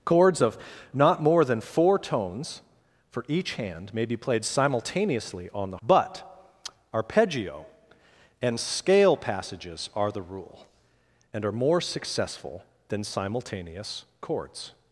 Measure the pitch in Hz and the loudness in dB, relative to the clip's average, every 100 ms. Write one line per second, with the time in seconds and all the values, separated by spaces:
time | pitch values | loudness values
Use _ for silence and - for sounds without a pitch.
0 | - 170 185 160 120 - - - - 131 | 6 6 6 6 0 0 -18 -18 -10 4
1 | 147 180 151 170 135 113 - - 175 196 | 4 6 4 4 4 0 0 2 4 4
2 | - 135 92 90 156 - _ _ _ _ | 0 -4 -4 -8 -10 -14 _ _ _ _
3 | _ - - 160 185 - 104 82 98 110 | _ -10 -4 -4 -4 -6 -8 -8 -8 -4
4 | 113 117 - 113 107 - 139 123 - 180 | -2 -4 -2 -2 0 2 2 0 -2 -2
5 | 208 120 - 92 90 104 98 92 113 185 | 0 -2 -4 -12 -10 -6 -6 -6 4 4
6 | - - - - - _ - _ _ 113 | 4 -8 -16 -20 -20 _ -18 _ _ -4
7 | 110 214 220 139 90 73 - _ _ _ | 2 2 4 0 -6 -10 -16 _ _ _
8 | _ _ _ _ 123 117 - - - 196 | _ _ _ _ -2 -2 -4 -4 4 6
9 | 196 147 - 98 - 92 90 82 - 107 | 6 4 0 -4 -8 -12 -12 -12 -8 -2
10 | 104 101 87 95 85 - - _ _ _ | -2 -2 -10 -12 -14 -20 -20 _ _ _
11 | _ _ _ 110 104 107 135 170 - - | _ _ _ -4 -4 0 2 2 0 -8
12 | - - 92 - 67 85 _ _ _ 104 | -4 -4 -4 -6 -12 -14 _ _ _ -6
13 | 104 - 98 120 - 101 85 85 107 - | -4 -4 -4 -6 -6 -10 -10 -12 -12 -14
14 | - _ - 139 67 - - _ _ | -16 _ -6 -6 -6 -14 -16 _ _